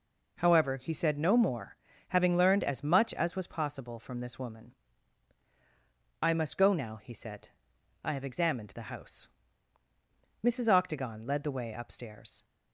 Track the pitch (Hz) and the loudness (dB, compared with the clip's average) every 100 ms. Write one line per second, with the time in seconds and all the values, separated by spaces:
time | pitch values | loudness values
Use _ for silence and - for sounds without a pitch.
0 | _ _ _ - 175 170 139 135 - 156 | _ _ _ 2 6 6 4 -2 -2 0
1 | 160 147 160 240 175 117 98 - _ - | 2 2 4 4 4 0 -8 -16 _ -20
2 | _ 180 180 175 180 202 - 135 147 180 | _ 2 4 4 4 4 2 -2 2 2
3 | 226 - 170 - 175 - 147 - 120 117 | 2 -2 -2 -2 -8 -4 -4 -4 -10 -12
4 | - 123 120 - 127 113 120 _ _ _ | -8 -6 -6 -6 -8 -8 -18 _ _ _
5 | _ _ _ _ _ _ _ _ _ _ | _ _ _ _ _ _ _ _ _ _
6 | _ _ 160 165 156 - 190 180 113 107 | _ _ -2 0 -2 4 4 4 -2 -8
7 | - 117 110 104 - _ _ _ _ _ | -10 -10 -8 -10 -14 _ _ _ _ _
8 | - 139 131 127 170 131 104 - 107 120 | -6 -4 -6 -2 0 -2 -6 -10 -10 -8
9 | - - - _ _ _ _ _ _ _ | -8 -8 -10 _ _ _ _ _ _ _
10 | _ _ _ _ 233 240 226 185 - 139 | _ _ _ _ -2 0 4 4 4 -4
11 | 123 110 113 147 147 131 117 110 117 - | -4 -6 -4 -2 -2 -4 -6 -8 -10 -10
12 | 117 107 117 - _ _ _ | -10 -10 -10 -10 _ _ _